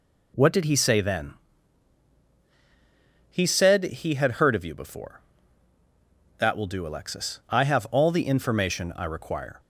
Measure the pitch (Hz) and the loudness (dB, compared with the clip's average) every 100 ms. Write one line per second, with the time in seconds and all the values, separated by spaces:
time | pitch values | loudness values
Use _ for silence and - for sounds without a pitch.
0 | _ _ _ - 147 190 156 143 - 110 | _ _ _ 2 4 4 0 0 2 2
1 | 98 90 71 - _ _ _ _ _ _ | 2 -4 -8 -16 _ _ _ _ _ _
2 | _ _ _ _ _ _ _ _ _ _ | _ _ _ _ _ _ _ _ _ _
3 | _ _ _ - 180 - 190 202 185 - | _ _ _ -2 0 4 6 4 0 -6
4 | 165 135 139 113 151 107 85 69 69 - | -4 0 0 4 2 2 -4 -12 -14 -14
5 | - - _ _ _ _ _ _ _ _ | -16 -18 _ _ _ _ _ _ _ _
6 | _ _ _ _ 110 98 101 95 80 73 | _ _ _ _ -2 0 -6 -6 -8 -10
7 | - - - - _ 117 139 139 101 127 | -10 -10 -10 -12 _ 0 2 0 0 2
8 | 160 170 - 135 131 110 92 - 87 - | 2 2 0 0 0 0 0 -2 -8 -6
9 | 85 78 - 80 64 - | -8 -8 -8 -8 -8 -16